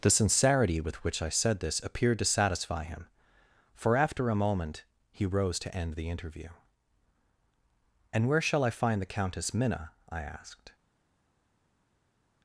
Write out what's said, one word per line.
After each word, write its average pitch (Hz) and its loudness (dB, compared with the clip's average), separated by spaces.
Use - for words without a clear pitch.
The 104 4
sincerity 110 4
with 78 -6
which - -2
I 80 -2
said 107 0
this 80 -4
appeared 120 0
to 110 0
satisfy 85 0
him; 82 -12
for 113 2
after 131 0
a 104 2
moment 92 -2
he 101 -2
rose 95 0
to - -8
end 82 -4
the 80 -6
interview. 80 -8
"And 110 2
where 151 4
shall 151 0
I 117 2
find 113 0
the - -6
Countess - -4
Minna?" 98 -2
I 82 -8
asked. - -14